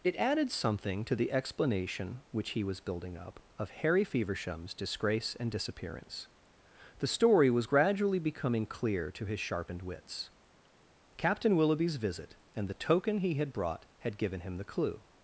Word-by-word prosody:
It 180 - +2
added 285 +1 +2
something 105 -2 -1
to 130 - +1
the 120 0 0
explanation 125 -4 -1
which 110 -3 -3
he 110 - -1
was 95 -1 -4
building 90 -2 -7
up 90 +2 -14 0.2
of - - -4
Harry 170 +5 +3
Feversham's 95 - -3
disgrace 110 +2 -1
and 120 -1 -3
disappearance. 105 - -7 0.7
The - - -1
story 220 - +7
was 120 -2 +2
gradually 190 - +4
becoming 140 -8 -1
clear 100 -7 -2
to 110 - -8
his 105 -2 -3
sharpened 85 +1 -4
wits. 90 -1 -8 0.9
Captain 205 -6 +3
Willoughby's 155 0 +3
visit 105 -6 -5 0.2
and 100 -2 -3
the 100 - -7
token 200 +6 +4
he 185 -4 +1
had 145 -1 -1
brought - - -4
had 110 -4 -5
given 95 -4 -2
him 90 0 -8
the 100 - -6
clue. - - -3
115 Hz, 160 wpm, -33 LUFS, 95-155 Hz, 0.9 s, story